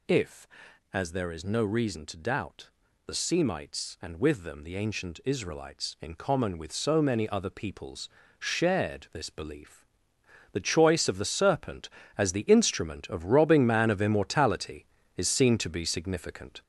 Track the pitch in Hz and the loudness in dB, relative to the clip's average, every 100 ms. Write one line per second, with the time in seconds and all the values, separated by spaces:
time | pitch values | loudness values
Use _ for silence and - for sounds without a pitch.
0 | - 170 - - - - - _ _ 101 | 2 2 2 -8 -20 -20 -20 _ _ -4
1 | 87 92 87 82 98 113 104 113 113 82 | -2 -2 -4 -6 -4 0 0 0 -2 -6
2 | 73 82 78 135 76 - - _ _ _ | -12 -8 -4 -4 -6 -14 -20 _ _ _
3 | - 78 - 175 135 78 73 - - - | -10 -6 -2 0 0 -2 -8 -10 -10 -12
4 | 87 82 135 123 85 73 78 92 107 101 | -14 0 0 0 -6 -12 -10 -4 -4 -4
5 | 90 82 131 139 92 73 69 - - - | -8 -6 -4 -4 -6 -10 -14 -10 -12 -10
6 | 78 80 - 135 110 85 78 - - 160 | -14 -10 -2 0 0 -4 -10 -6 0 2
7 | 147 113 107 101 90 - 101 - 69 67 | 2 0 -2 -4 -6 -8 -10 -8 -14 -12
8 | - _ _ _ - - 170 185 90 67 | -16 _ _ _ -6 0 2 2 -2 -6
9 | - - - - 78 73 - - _ _ | -14 -12 -12 -10 -10 -12 -18 -20 _ _
10 | _ _ _ - _ 104 - - 160 160 | _ _ _ -20 _ -6 0 6 6 6
11 | - 95 104 - 196 156 - 67 - - | 0 -2 -4 2 2 2 -4 -14 -16 -20
12 | - - 101 95 110 226 - - 82 71 | -14 -2 0 0 6 6 6 -2 -6 -6
13 | - 87 85 139 156 156 120 110 113 98 | -8 -6 4 4 8 6 6 4 2 2
14 | 104 107 95 - 131 85 - 73 _ _ | 2 2 2 2 2 2 -6 -14 _ _
15 | _ - 90 - 127 113 92 85 82 - | _ -4 -2 4 4 4 0 -4 -4 -4
16 | 90 92 - - 65 - | -4 -6 -8 -14 -18 -18